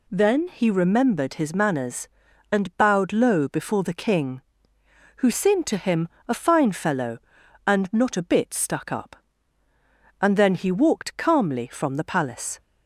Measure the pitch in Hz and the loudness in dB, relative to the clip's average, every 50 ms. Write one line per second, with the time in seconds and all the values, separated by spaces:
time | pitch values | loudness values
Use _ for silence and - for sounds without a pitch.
0 | _ _ 214 180 208 214 240 294 339 359 - - 240 226 196 185 180 180 202 240 | _ _ -2 0 2 2 2 0 -2 -4 -4 -2 0 0 2 2 2 2 2 4
1 | 269 262 214 151 135 131 - - 156 147 160 190 208 214 180 139 127 123 120 - | 2 2 2 0 -4 -6 -4 -6 -6 -4 -2 0 0 0 0 -2 -4 -6 -8 -10
2 | - _ _ _ _ _ _ _ _ _ - 208 196 - _ - 214 208 202 196 | -14 _ _ _ _ _ _ _ _ _ -2 -2 -2 -4 _ 2 2 4 4 2
3 | 196 175 208 220 247 254 208 160 139 135 - 156 - - 214 202 180 - - - | 2 0 0 2 2 4 2 2 0 -2 -4 -6 -4 -2 -2 -2 -2 -4 -6 -4
4 | - 240 202 160 143 131 127 131 _ _ _ _ _ _ _ _ _ _ _ _ | -2 0 0 0 0 -4 -8 -10 _ _ _ _ _ _ _ _ _ _ _ _
5 | _ _ _ - - 240 - - - 392 415 370 302 - 220 180 - 190 175 160 | _ _ _ -2 -2 0 0 2 2 2 2 2 0 -4 -4 -4 -2 -2 0 0
6 | 165 - _ _ _ - 233 - - 339 339 320 285 220 170 - - 170 143 127 | -2 -4 _ _ _ -8 -8 -2 2 2 4 4 4 2 0 -2 -2 -2 -2 -2
7 | 127 117 113 - _ _ _ _ _ _ _ _ _ 202 202 196 196 180 - 220 | -4 -6 -6 -10 _ _ _ _ _ _ _ _ _ 2 2 2 0 0 0 0
8 | 254 247 - 180 170 _ 302 - - _ - - - - - - - - - 110 | 0 0 -2 -6 -2 _ 0 0 0 _ -6 -8 -4 -4 -4 -6 -4 -6 -8 -8
9 | - - - _ _ _ _ _ _ _ _ _ _ _ _ _ _ _ _ _ | -8 -12 -20 _ _ _ _ _ _ _ _ _ _ _ _ _ _ _ _ _
10 | _ _ _ _ 190 202 202 190 208 190 185 165 - 185 185 190 285 330 - - | _ _ _ _ 0 2 4 4 4 4 2 0 0 -2 2 2 2 2 2 0
11 | - - _ - - 320 330 294 214 156 135 120 117 - - - 160 139 135 147 | -4 -14 _ -4 0 2 2 2 2 0 -2 -4 -6 -8 -8 -6 -4 -4 -2 -4
12 | 156 - - 185 151 127 117 - - - - - _ _ _ _ _ | -6 -2 -2 -2 -2 -2 -6 -10 -10 -10 -12 -12 _ _ _ _ _